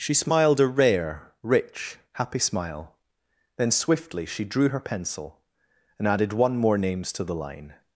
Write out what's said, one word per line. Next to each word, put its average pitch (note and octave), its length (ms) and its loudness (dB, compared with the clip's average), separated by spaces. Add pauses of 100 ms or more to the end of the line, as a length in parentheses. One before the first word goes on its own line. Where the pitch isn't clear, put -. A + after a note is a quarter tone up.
She D3 140 -2
smiled D#3 440 4
a C#3 60 8
rare, G#2+ 640 2 (120)
rich, - 560 -2 (140)
happy - 260 -4
smile; D#2+ 560 -4 (600)
then A#2+ 120 0
swiftly A#2 560 -2
she - 180 -8
drew C3 260 2
her C#3 100 -2
pencil F2 640 -8 (580)
and G#2+ 80 0
added G2+ 260 2
one B2 240 2
more A2 180 4
names F#2 380 -2
to - 100 -6
the E2+ 120 -4
line. D2 400 -10 (200)